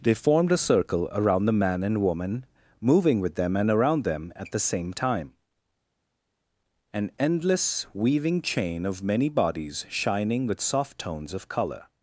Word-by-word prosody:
They 115 -1 +4
formed 160 +8 +3
a 180 - +6
circle 85 - +2
around 100 -1 +2
the 110 -1 +3
man 95 -2 +1
and 105 +1 0
woman, 95 +7 -2 0.3
moving 140 - +4
with 90 -3 -3
them 90 +1 -1
and 100 +2 +2
around 140 +8 +3
them 80 0 -4
at - - -11
the - - -2
same 90 0 -1
time, 120 - -2 1.6
an 105 -1 -3
endless 170 +6 +1
weaving 150 - +1
chain 85 - -2
of 95 0 -5
many 110 +9 +1
bodies 80 - -2
shining 105 +6 -1
with 100 -5 -3
soft 140 0 -1
tones 75 -1 -8
of 95 - -9
color. - - -4
105 Hz, 160 wpm, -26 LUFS, 90-135 Hz, 1.6 s, a